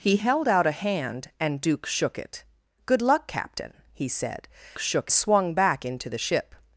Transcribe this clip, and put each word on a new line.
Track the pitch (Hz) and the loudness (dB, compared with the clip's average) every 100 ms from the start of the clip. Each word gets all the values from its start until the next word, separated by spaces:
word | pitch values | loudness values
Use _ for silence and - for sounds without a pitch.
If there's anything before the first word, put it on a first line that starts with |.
He | 202 202 | 2 2
held | 220 294 277 | 2 0 2
out | 185 | 4
a | 165 | 2
hand, | 147 202 190 127 120 - _ | 0 -4 -2 -4 -6 -12 _
and | 156 143 | -2 0
Duke | 160 147 | 0 0
shook | - - 139 - | -2 -2 -2 -4
it. | - - - _ _ _ - | -12 -16 -18 _ _ _ 0
"Good | 254 | 2
luck, | 240 311 - | 4 2 0
captain," | - - - - _ _ | -8 -8 -10 -14 _ _
he | - 165 | -6 -4
said, | - 117 - - - - - | -2 -4 -8 -14 -20 -18 -8
shook | - 151 - | -2 -2 2
swung | - - 208 180 | 2 4 4 4
back | 165 190 135 | 2 2 2
into | 123 127 123 | -4 -8 -6
the | 117 | -6
ship. | - 160 - - _ | 0 -2 -2 -20 _